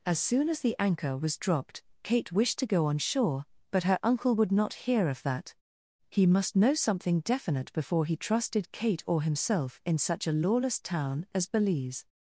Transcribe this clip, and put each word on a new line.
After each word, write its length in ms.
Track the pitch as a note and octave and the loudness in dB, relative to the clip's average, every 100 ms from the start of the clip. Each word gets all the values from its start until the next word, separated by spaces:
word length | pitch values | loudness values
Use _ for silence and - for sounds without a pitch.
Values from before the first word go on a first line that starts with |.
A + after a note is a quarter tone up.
As 160 | - E3 | 0 -2
soon 300 | - B3 D4+ | 0 0 0
as 120 | D#4 | 0
the 140 | B3 - | -2 0
anchor 360 | G3+ E3+ C#3+ | 0 0 -2
was 220 | C3+ D#3 - | -2 -4 -4
dropped, 460 | - D3+ - - - - | 0 -2 -2 -18 -20 -18
Kate 300 | - A#3+ - | -2 -2 0
wished 260 | F3 A#3+ - | 0 0 -2
to 60 | |
go 220 | A#3+ F3+ D3+ | 0 2 2
on 100 | D3 | 0
shore, 480 | - C#4 G#3 C3+ D3 - _ | -2 0 0 -2 -8 -20 _
but 140 | F#3 | -2
her 160 | F3+ F#3+ | 2 2
uncle 340 | A3+ B3 B3+ | 2 2 2
would 160 | G#3+ G3+ | 2 2
not 220 | G3 G#3+ | 2 0
hear 340 | - - A#3+ E3 | -4 -2 2 2
of 140 | C3+ | 0
that. 320 | C#3+ C3 - - _ _ _ _ _ | -2 -4 -6 -20 _ _ _ _ _
He 160 | - | 4
must 300 | F3+ F#3 F#3+ | 6 4 2
know 180 | G3 A3+ | 4 4
something 460 | D4+ - F#3 F3 E3+ | 2 0 -2 0 0
definite 520 | D#3+ C4 - C#3 C3 | 0 -2 -2 -4 -4
before 320 | - C#3+ E3 | -6 -2 -2
he 100 | D#3 D#3+ | 0 -4
trusted 540 | - A3+ - G#3+ F3 | -2 -2 0 -4 -4
Kate 320 | - A3+ F3 | -4 -2 -2
or 160 | - E3 | -2 0
himself 580 | D#3 D3 - G3+ C3 - | 0 -2 0 -2 -2 -6
in 120 | - D#3+ | -2 -2
such 260 | - E3+ | 0 -2
a 60 | E3 | -2
lawless 480 | D#3 F3 A#3+ B3+ - | 0 2 0 -2 -6
town 480 | - E3+ C#3 C#3 F3+ | -4 -4 -2 -4 -4
as 120 | F#3+ F3 | -6 -2
Belize. 580 | A3 G#3 D#3 B2+ B2+ - _ | 0 0 0 -4 -10 -16 _